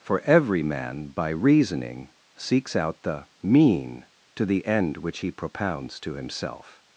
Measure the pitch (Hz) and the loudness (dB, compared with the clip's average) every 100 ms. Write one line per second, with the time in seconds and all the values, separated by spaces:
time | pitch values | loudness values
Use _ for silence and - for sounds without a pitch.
0 | - 95 - 165 131 90 76 69 62 71 | 0 -2 4 4 4 0 0 -4 -6 -10
1 | 73 69 80 80 127 151 110 76 60 62 | -8 -4 -4 2 4 6 4 -2 -6 -10
2 | 65 _ _ - - 127 - 101 80 - | -16 _ _ -16 -2 -2 0 -2 -2 -4
3 | 92 73 - _ 90 139 151 85 64 62 | -8 -8 -10 _ 4 6 6 4 -2 -14
4 | - _ _ - 101 98 - 107 87 - | -18 _ _ -6 0 0 0 0 0 -2
5 | 82 - 92 - 78 - 101 76 65 - | -8 -6 -8 -6 -10 -6 -4 -4 -8 -10
6 | - 71 64 - - 58 - - _ | -10 -8 -10 -8 -10 -10 -20 -20 _